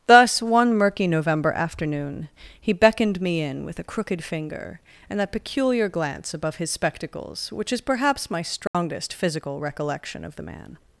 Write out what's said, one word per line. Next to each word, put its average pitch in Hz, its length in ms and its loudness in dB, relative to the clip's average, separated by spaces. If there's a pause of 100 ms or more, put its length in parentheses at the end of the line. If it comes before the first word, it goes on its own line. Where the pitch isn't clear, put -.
Thus, 240 340 10
one 233 340 4
murky 202 320 4
November 156 440 2
afternoon 147 760 -4 (300)
he - 140 0
beckoned 214 480 4
me 175 200 0
in 143 220 -4
with 160 160 -10
a 170 40 -10
crooked 185 400 -6
finger - 560 -8 (300)
and 202 100 -2
that 196 120 0
peculiar 247 580 0
glance 156 440 -4
above 156 220 -4
his 165 160 -4
spectacles - 800 -6
which 214 200 -6
is 247 100 -2
perhaps 269 500 0
my 170 100 -4
strongest - 720 -4
physical 147 460 -4
recollection 147 680 -6
of 160 100 -12
the - 80 -12
man. - 340 -16 (240)